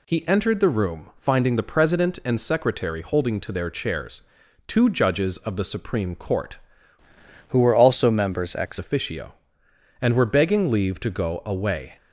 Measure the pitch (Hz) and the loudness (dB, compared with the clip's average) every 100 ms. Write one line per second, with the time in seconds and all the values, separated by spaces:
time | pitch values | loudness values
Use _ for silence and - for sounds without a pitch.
0 | _ 165 - 202 226 214 190 110 95 82 | _ -2 2 2 2 2 2 2 0 -4
1 | - - - 131 127 117 101 - 156 170 | -14 -6 0 2 2 0 0 2 2 2
2 | 175 - 127 117 - 160 - - 85 80 | 0 -2 -4 -2 -2 -2 -2 -2 -6 -6
3 | - 147 123 107 - 92 87 - 117 80 | -2 0 0 -4 -4 -4 -4 -4 -4 -4
4 | 60 - _ _ _ _ - 214 240 170 | -6 -14 _ _ _ _ -2 2 2 2
5 | 98 90 95 90 - 95 98 101 - 113 | 0 2 -2 -2 -6 -6 -6 -6 -6 -4
6 | 92 85 - 110 - - - _ _ _ | -4 -6 -2 -4 -4 -16 -20 _ _ _
7 | _ _ - - _ 127 120 110 127 131 | _ _ -20 -20 _ 2 4 6 6 6
8 | 123 107 101 90 90 - 92 - - 139 | 2 2 0 -4 -6 -6 -6 -8 -6 -6
9 | - 80 - _ _ _ _ _ _ _ | -6 -10 -12 _ _ _ _ _ _ _
10 | 123 117 117 139 165 208 180 110 95 95 | 0 2 2 2 2 2 2 2 0 -2
11 | 117 92 85 87 110 95 101 82 65 - | -6 -4 -4 -4 -6 -4 -4 -4 -8 -20
12 | _ | _